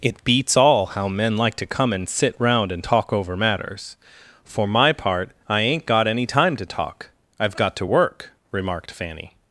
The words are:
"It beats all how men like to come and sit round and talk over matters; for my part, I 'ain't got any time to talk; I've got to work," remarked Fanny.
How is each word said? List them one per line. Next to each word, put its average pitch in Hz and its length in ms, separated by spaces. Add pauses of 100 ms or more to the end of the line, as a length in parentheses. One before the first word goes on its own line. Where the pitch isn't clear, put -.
"It - 220
beats 127 340
all 127 300
how 101 200
men 107 300
like 113 180
to - 100
come 123 280
and 92 160
sit - 300
round 120 320
and 87 120
talk - 300
over 92 240
matters; - 640 (480)
for 104 220
my 127 260
part, 92 380 (160)
I 107 140
'ain't 143 240
got 113 220
any 117 180
time 147 320
to 95 80
talk; - 440 (300)
I've 107 160
got 101 220
to 95 80
work," 123 480 (200)
remarked 95 400
Fanny. 82 460 (140)